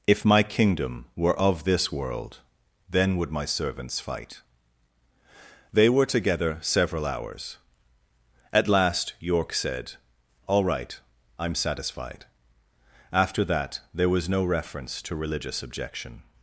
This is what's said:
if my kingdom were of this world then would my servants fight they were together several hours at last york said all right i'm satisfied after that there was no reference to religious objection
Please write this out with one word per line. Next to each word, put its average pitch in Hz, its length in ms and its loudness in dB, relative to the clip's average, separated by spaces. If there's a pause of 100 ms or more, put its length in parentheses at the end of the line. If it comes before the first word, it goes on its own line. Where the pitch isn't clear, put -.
if 104 180 4
my 104 160 8
kingdom 71 640 0 (100)
were 85 220 2
of 92 260 2
this 90 280 2
world 60 480 -6 (500)
then 92 280 2
would 85 120 -2
my 73 160 -4
servants 65 540 -6
fight - 420 -10 (1300)
they 110 160 8
were 131 160 4
together 85 560 0
several 85 440 0
hours 60 520 -8 (960)
at 104 160 4
last 92 500 2
york 85 340 0
said 64 420 -6 (520)
all 101 160 2
right 73 340 -2 (400)
i'm 85 180 -4
satisfied - 720 -6 (840)
after 92 340 2
that 76 360 -2 (120)
there 90 160 2
was 90 200 2
no 95 160 0
reference 78 560 -4
to - 160 -8
religious 76 460 -6
objection 62 600 -10 (200)